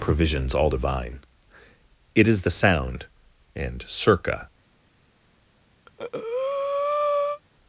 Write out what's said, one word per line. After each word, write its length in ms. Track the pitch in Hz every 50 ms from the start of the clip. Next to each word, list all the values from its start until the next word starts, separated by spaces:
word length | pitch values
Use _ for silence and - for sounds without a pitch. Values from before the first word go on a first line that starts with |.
Provisions 540 | - - 78 73 82 78 78 69 65 65 65
all 160 | 67 76 76
divine., 500 | 67 62 65 69 65 64 62 60 65 67 - _ _ _ _ _ - - - - _ _ _ _ _ _ _ _ _
It 140 | 113 104 113
is 140 | 113 92 -
the 80 | 104
sound, 560 | - - - 101 87 73 65 64 62 65 - - _ _ _ _ _ _ _ _ _
and 300 | - 69 62 62 64 -
circa. 640 | - - - - - 101 87 - - - - - - _ _ _ _ _ _ _ _ _ _ _ _ _ _ _ _ _ _ _ _ _ _ _ _ _ _ _ - _ _ - - - - 440 453 466 508 523 539 554 554 554 554 571 571 571 587 587 587 587 587 571 571 571 571 587 587 _ _ _ _ _